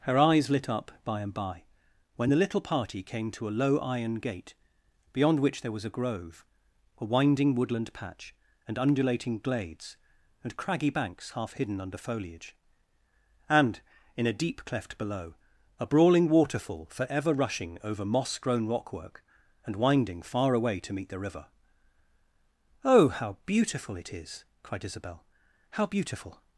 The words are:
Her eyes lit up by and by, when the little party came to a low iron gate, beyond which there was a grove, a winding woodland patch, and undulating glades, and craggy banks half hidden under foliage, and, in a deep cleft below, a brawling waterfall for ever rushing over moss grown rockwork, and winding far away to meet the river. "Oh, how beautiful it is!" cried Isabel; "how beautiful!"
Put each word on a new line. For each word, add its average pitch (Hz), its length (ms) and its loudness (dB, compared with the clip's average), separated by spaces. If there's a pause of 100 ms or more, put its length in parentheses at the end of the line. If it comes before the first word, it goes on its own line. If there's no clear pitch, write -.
Her 127 120 2
eyes 151 320 6
lit 139 180 0
up 110 240 -4 (140)
by 107 160 -2
and 101 100 -6
by, 95 320 -6 (520)
when 120 160 2
the 143 80 6
little 190 240 2
party 110 420 -4
came 110 300 -6
to 110 160 -6
a 107 100 -2
low 139 200 2
iron 117 360 -2
gate, 107 400 -8 (580)
beyond 147 280 4
which 139 200 2
there 117 120 -6
was 104 120 -6
a 107 60 -6
grove, 101 540 -6 (540)
a 120 60 -6
winding 139 480 4
woodland 117 400 0
patch, - 400 -14 (320)
and 113 140 -6
undulating 127 600 2
glades, 104 580 -6 (440)
and - 140 -8
craggy 151 340 -2
banks 113 420 -6
half 113 240 -8
hidden 104 260 -4
under 92 160 -8
foliage, 92 580 -10 (960)
and, 143 320 4 (360)
in 120 80 0
a 117 80 2
deep 135 320 -4
cleft - 340 -8
below, 101 360 -8 (460)
a 123 60 -4
brawling 170 420 6
waterfall 123 600 2
for 131 180 -4
ever 147 240 0
rushing 98 500 -2
over 107 220 -4
moss 117 340 -2
grown 120 280 0
rockwork, 110 580 -8 (400)
and 101 120 -6
winding 110 480 2
far 127 300 0
away 113 260 0
to - 140 -8
meet 95 160 -8
the 95 100 -8
river. 90 260 -8 (1400)
"Oh, 233 260 8
how 101 360 -6
beautiful 196 500 0
it 87 160 -12
is!" - 320 -14 (200)
cried - 200 -8
Isabel; 90 400 -12 (460)
"how 214 160 -2
beautiful!" - 560 -6 (160)